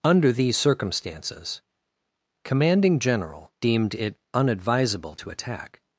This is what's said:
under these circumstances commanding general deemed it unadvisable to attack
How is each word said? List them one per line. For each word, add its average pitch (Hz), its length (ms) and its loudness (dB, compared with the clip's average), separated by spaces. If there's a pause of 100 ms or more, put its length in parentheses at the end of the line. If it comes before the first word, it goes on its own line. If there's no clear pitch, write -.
under 160 280 6
these 123 260 0
circumstances - 1040 -4 (840)
commanding 170 540 4
general 85 600 -2
deemed 113 360 2
it 107 200 -6 (180)
unadvisable 107 840 -2
to - 160 -14
attack - 520 -12 (180)